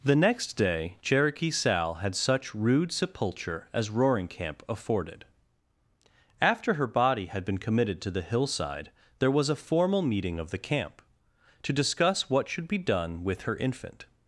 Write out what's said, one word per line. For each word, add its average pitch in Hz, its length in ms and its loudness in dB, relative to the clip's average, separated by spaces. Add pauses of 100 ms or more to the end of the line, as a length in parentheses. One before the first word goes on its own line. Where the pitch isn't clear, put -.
The 139 120 6
next 202 380 2
day 85 500 0
Cherokee 147 480 2
Sal 85 440 0
had 95 200 -4
such - 400 -2
rude 127 360 2
sepulture - 800 -4
as 107 200 -2
Roaring 117 360 2
Camp 78 400 -8
afforded. 104 580 -4 (1160)
After 226 320 2
her 147 140 0
body 120 400 2
had 92 180 -6
been 98 140 0
committed 107 420 0
to - 80 -4
the 90 140 -2
hillside, 85 680 -4 (300)
there 131 100 4
was 139 180 2
a 151 80 2
formal 185 460 2
meeting 92 380 0
of 82 100 -6
the 98 80 -6
camp - 460 -4 (600)
to - 80 -2
discuss 170 580 0
what 131 180 2
should 165 200 -8
be 208 100 -2
done 87 460 -2
with 92 180 -2
her 110 140 -2
infant. - 500 -6 (200)